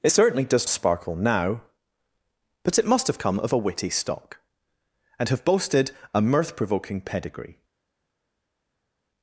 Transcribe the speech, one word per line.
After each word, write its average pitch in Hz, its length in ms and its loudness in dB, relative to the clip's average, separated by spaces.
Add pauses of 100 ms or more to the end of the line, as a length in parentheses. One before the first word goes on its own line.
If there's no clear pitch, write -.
It 151 80 4
certainly 139 360 4
does 123 240 0
sparkle 87 460 -2
now, 101 460 0 (1040)
but - 160 2
it 214 80 0
must 240 200 2
have - 120 -4
come 98 200 0
of 110 140 -2
a 131 40 2
witty 98 340 -2
stock, - 480 -8 (800)
and 120 100 -2
have 127 160 -2
boasted 160 460 2 (220)
a 107 80 4
mirth 143 340 2
provoking 98 460 -4
pedigree. - 580 -10 (1600)